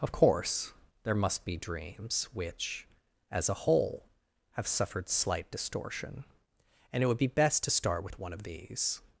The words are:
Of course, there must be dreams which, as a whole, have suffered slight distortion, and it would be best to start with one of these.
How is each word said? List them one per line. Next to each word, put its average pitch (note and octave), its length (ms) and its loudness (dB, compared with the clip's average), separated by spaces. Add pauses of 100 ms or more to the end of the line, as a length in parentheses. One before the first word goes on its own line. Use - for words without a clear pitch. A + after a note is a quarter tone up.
Of D3 100 -2
course, - 600 4 (300)
there A2 120 0
must G2 300 0
be F2+ 120 -4
dreams F2 760 -6
which, - 540 -6 (420)
as F2+ 200 0
a G2+ 200 0
whole, - 380 2 (460)
have A2+ 140 -4
suffered - 420 -2
slight - 420 0
distortion, - 760 -6 (680)
and B2+ 120 2
it - 20 4
would A#2+ 140 2
be C3+ 80 4
best D3+ 360 4
to - 80 -2
start F2 320 0
with - 140 -10
one F2+ 160 -6
of G#2 100 -10
these. - 580 -4 (180)